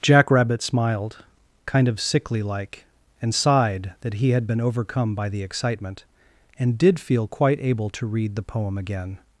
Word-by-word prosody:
Jack 145 Hz, -1 st, +7 dB
Rabbit 120 Hz, -2 st, +4 dB
smiled, 115 Hz, -3 st, -1 dB, 0.5 s
kind 135 Hz, -2 st, +4 dB
of 110 Hz, -5 st, -1 dB
sickly 120 Hz, -6 st, 0 dB
like, 100 Hz, -1 st, -7 dB, 0.4 s
and 115 Hz, -1 st, -1 dB
sighed 110 Hz, -10 st, +3 dB
that 115 Hz, -4 st, -6 dB
he 130 Hz, +4 st, +2 dB
had 125 Hz, -2 st, +1 dB
been 115 Hz, -1 st, -1 dB
overcome 120 Hz, -1 st, -1 dB
by 105 Hz, 0 st, -4 dB
the 100 Hz, 0 st, -6 dB
excitement, 100 Hz, -1 st, -5 dB, 0.5 s
and 125 Hz, -3 st, 0 dB
did 180 Hz, +4 st, +5 dB
feel 120 Hz, -6 st, 0 dB
quite 140 Hz, +5 st, +2 dB
able 125 Hz, -5 st, -1 dB
to 120 Hz, +4 st, -6 dB
read 110 Hz, -1 st, -3 dB
the 110 Hz, -, -4 dB
poem 100 Hz, -1 st, -5 dB
again. 95 Hz, -1 st, -8 dB
115 Hz, 170 wpm, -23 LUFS, 105-125 Hz, 0.5 s, Jack